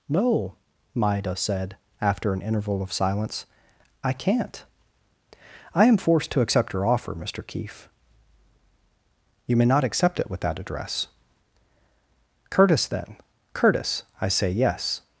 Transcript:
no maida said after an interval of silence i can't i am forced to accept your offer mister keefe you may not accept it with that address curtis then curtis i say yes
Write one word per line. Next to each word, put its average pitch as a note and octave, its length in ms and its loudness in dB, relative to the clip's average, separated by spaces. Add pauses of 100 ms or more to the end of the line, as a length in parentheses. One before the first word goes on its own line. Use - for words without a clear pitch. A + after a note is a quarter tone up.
no D#3 460 0 (400)
maida G2+ 420 0
said F#2+ 400 -4 (240)
after G#2+ 320 0
an F#2+ 80 -2
interval G#2 400 -2
of F#2 120 -6
silence G2+ 520 -2 (580)
i B2+ 100 -2
can't - 520 -4 (1080)
i F#3+ 100 8
am A#3+ 120 8
forced E3 340 2
to C#3 100 2
accept A#2 320 2
your F#2+ 120 -2
offer G2+ 300 0
mister E2+ 280 -8
keefe - 440 -10 (1600)
you B2 100 0
may A#2+ 100 6
not C3 180 4
accept - 360 0
it - 100 -4
with F2+ 120 -8
that E2 180 -2
address - 480 -8 (1400)
curtis F#3 380 4
then F#2 300 -8 (360)
curtis - 500 0 (160)
i G2+ 80 -2
say F#2 220 0
yes G#2+ 520 -2 (180)